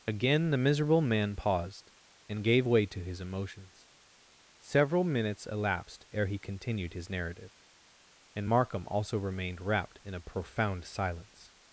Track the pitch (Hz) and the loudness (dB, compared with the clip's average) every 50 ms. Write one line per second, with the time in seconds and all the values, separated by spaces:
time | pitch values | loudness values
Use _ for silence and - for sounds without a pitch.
0 | - 113 110 101 117 127 143 156 165 165 147 127 127 139 147 143 151 147 156 165 | -4 -4 -2 0 2 4 4 4 4 2 2 4 4 4 4 2 4 4 4 4
1 | 156 123 113 107 104 104 101 - - 107 95 87 87 90 - - - - - - | 6 4 4 2 2 0 -2 -2 2 2 2 2 0 -4 -10 -16 -20 -20 -20 -20
2 | - - - - - - 104 107 101 113 117 127 127 120 120 110 104 95 - 95 | -20 -20 -20 -20 -10 -8 -6 0 2 4 4 4 6 6 4 4 4 2 -2 -6
3 | 85 90 90 87 90 90 95 95 98 98 - 104 98 90 - - - - - - | -6 -6 -6 -8 -8 -6 -4 -4 -4 -6 -8 -14 -18 -20 -20 -20 -20 -20 -20 -20
4 | - - - - - - - - - - - - - - - 143 147 139 165 180 | -20 -20 -20 -20 -20 -20 -20 -20 -20 -20 -20 -20 -12 0 4 4 4 4 4 2
5 | 180 175 143 120 110 104 104 - - - 104 107 104 101 92 87 - - - - | 2 2 2 2 2 0 -2 -4 -8 -6 -4 -2 0 0 0 -2 -4 -12 -18 -20
6 | - - - 104 104 92 101 101 - - 101 95 - 123 113 104 90 85 - 92 | -18 -8 -2 -2 -2 0 -2 -6 -6 -8 -10 -6 -4 -4 -4 -2 -4 -4 -6 -8
7 | 82 85 98 90 85 85 85 - 95 101 - - - - - - - - - _ | -8 -6 -4 -4 -4 -6 -8 -10 -16 -20 -20 -20 -20 -20 -20 -20 -20 -20 -20 _
8 | - - - _ - - - 107 101 104 113 123 127 - - 98 87 - - 104 | -20 -20 -20 _ -20 -10 -8 -6 0 2 4 4 2 2 -2 -8 -6 -2 -2 -2
9 | 104 - - 104 98 98 95 95 92 90 90 85 90 101 107 101 - - - - | -2 -2 -4 -2 -2 -2 -4 -4 -6 -6 -6 -6 -2 0 0 0 -2 -4 -14 -18
10 | - 101 95 87 - - - 98 87 - - - 110 101 95 90 87 - - - | -12 -10 -10 -10 -10 -6 -6 -6 -6 -4 -2 -2 -2 0 -2 -4 -8 -8 -4 -4
11 | 98 90 85 85 90 - - - - - - - - - | -2 -2 -4 -6 -12 -18 -20 -20 -20 -20 -20 -20 -20 -20